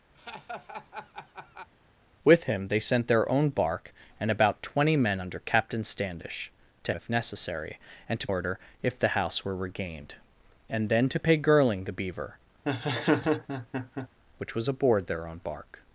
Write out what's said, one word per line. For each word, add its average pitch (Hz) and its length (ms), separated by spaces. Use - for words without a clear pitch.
With 160 200
him 98 240
they 104 120
sent 120 280
their 113 220
own 143 200
bark, 90 420
and 107 100
about 104 320
twenty 151 340
men 104 240
under 90 220
Captain 113 420
Standish, - 680
to 107 100
if - 140
necessary, 101 680
and 113 120
to - 80
order 92 340
if - 180
the 107 100
house - 360
were 98 100
regained; 90 600
and 110 200
then 117 180
to 156 120
pay 160 180
Girling 135 480
the 95 120
beaver, 87 400
which - 180
was 113 120
aboard 123 380
their 82 220
own 82 160
bark. - 380